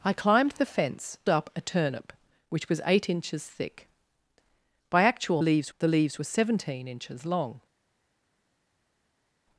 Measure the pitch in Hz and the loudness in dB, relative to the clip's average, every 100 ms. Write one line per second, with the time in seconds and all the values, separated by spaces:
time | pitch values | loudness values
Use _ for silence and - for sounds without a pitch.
0 | 196 196 208 220 277 - 277 - 143 - | -2 0 4 4 4 0 -2 0 -2 -6
1 | - - - 156 - - - 185 147 127 | -14 -6 0 0 0 -10 -4 0 0 -4
2 | - - _ _ _ 160 - 156 - 196 | -12 -20 _ _ _ -6 -2 -4 2 2
3 | - 175 - 156 - - - - _ _ | 2 -4 -4 -10 -10 -10 -10 -10 _ _
4 | _ _ _ _ _ _ _ _ _ 175 | _ _ _ _ _ _ _ _ _ 4
5 | 214 - - 165 160 156 143 - 165 156 | 4 2 -2 2 4 2 0 -2 2 2
6 | 151 - 151 - 226 220 - 131 127 123 | 2 -2 -4 0 0 0 -2 -8 -10 -12
7 | - 127 156 175 131 120 _ _ _ _ | -12 -10 -4 -2 -4 -8 _ _ _ _
8 | _ _ _ _ _ _ _ _ _ _ | _ _ _ _ _ _ _ _ _ _
9 | _ _ _ _ _ | _ _ _ _ _